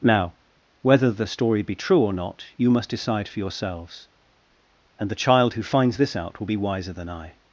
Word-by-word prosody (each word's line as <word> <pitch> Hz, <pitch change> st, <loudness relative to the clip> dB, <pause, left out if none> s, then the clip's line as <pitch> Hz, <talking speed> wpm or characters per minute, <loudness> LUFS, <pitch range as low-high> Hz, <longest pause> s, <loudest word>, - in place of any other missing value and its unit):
Now, 105 Hz, -7 st, +3 dB, 0.5 s
whether 130 Hz, -1 st, +6 dB
the 110 Hz, 0 st, -4 dB
story 115 Hz, -4 st, 0 dB
be 100 Hz, -1 st, -6 dB
true 185 Hz, -, +3 dB
or 100 Hz, -2 st, +2 dB
not 90 Hz, -1 st, -7 dB
you 125 Hz, 0 st, +4 dB
must 120 Hz, -2 st, +2 dB
decide 110 Hz, -3 st, -3 dB
for -, -, -9 dB
yourselves; 90 Hz, -3 st, -8 dB, 0.9 s
and 105 Hz, -, -4 dB
the 110 Hz, -, -5 dB
child 125 Hz, -2 st, +4 dB
who 110 Hz, -, -5 dB
finds 130 Hz, -2 st, +2 dB
this 140 Hz, 0 st, +1 dB
out 85 Hz, -, -7 dB
will -, -, -7 dB
be 110 Hz, -1 st, -2 dB
wiser 95 Hz, -2 st, -4 dB
than 85 Hz, 0 st, -11 dB
I. 85 Hz, -1 st, -13 dB
105 Hz, 200 wpm, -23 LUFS, 95-120 Hz, 0.9 s, whether